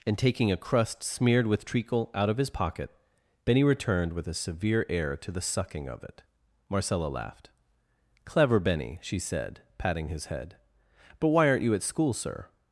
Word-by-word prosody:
And 105 -2 0
taking 125 -4 +3
a 90 - +1
crust 115 +2 0
smeared 120 -1 +3
with 105 -1 0
treacle 115 -1 -1
out 100 +1 +1
of 110 - 0
his 140 -1 +1
pocket, 95 -10 -5 0.5
Benny 125 +4 +5
returned 90 -12 +2
with 85 +1 -7
a 80 - -5
severe 95 +7 -1
air 75 -5 -2
to - - -10
the - - -6
sucking 70 -3 -3
of - - -11
it. - - -17 0.5
Marcella 95 -5 0
laughed. 65 -3 -9 0.7
"Clever 115 -3 +5
Benny," 85 -4 -2
she - - -4
said, - - -5 0.2
patting 80 -4 -2
his 80 - -7
head; - - -9 0.6
"but 155 - +3
why 160 -1 +7
aren't 130 -3 +4
you 115 -2 +3
at 95 - 0
school, 155 -7 +1
sir?" - - -7
105 Hz, 180 wpm, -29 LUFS, 85-120 Hz, 0.7 s, why